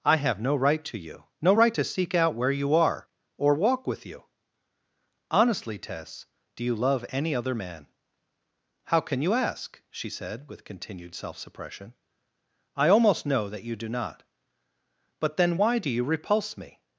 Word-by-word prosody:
I - - +6
have 140 -9 0
no 135 +6 +1
right 145 +3 +2
to 115 - -6
you, 80 -5 -13 0.2
no 180 +5 +6
right 230 +2 +5
to - - 0
seek 185 0 -3
out 165 -2 +3
where 130 +3 +1
you 140 +2 0
are, 165 0 +3 0.3
or 145 0 +3
walk 250 - +1
with - - -4
you! - - -13 1.1
Honestly, 195 - +2
Tess, - - -10 0.3
do 120 - -8
you 120 -1 0
love 130 +2 +1
any 150 +4 -1
other 125 0 -2
man?" 90 -8 -9 1.1
"How 165 - +7
can 140 -2 -3
you 190 +6 +2
ask?" 255 0 -3
she - - -7
said, 135 +7 -8
with - - -14
continued 90 -3 -11
self - - -8
suppression. 105 +5 -12 0.8
"I 145 +4 +4
almost 210 -5 +5
know 130 -8 0
that 105 0 -9
you 115 -1 -5
do 110 +1 -8
not. 120 -1 -5 1.0
But 155 0 -2
then, 175 -1 +3
why 225 +6 +3
do 160 - -4
you 120 0 0
repulse 205 +9 -1
me?" - - -15
140 Hz, 175 wpm, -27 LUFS, 120-175 Hz, 1.1 s, How